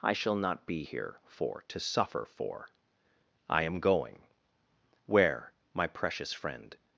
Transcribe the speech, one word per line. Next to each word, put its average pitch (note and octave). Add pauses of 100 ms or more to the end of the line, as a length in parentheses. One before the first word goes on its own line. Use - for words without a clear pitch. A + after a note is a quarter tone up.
I G#2
shall G#2+
not G2
be E2
here -
for -
to F#2+
suffer -
for; - (760)
I D#2+
am E2+
going" D#2 (840)
"Where, F2 (200)
my F2
precious -
friend?" B1 (200)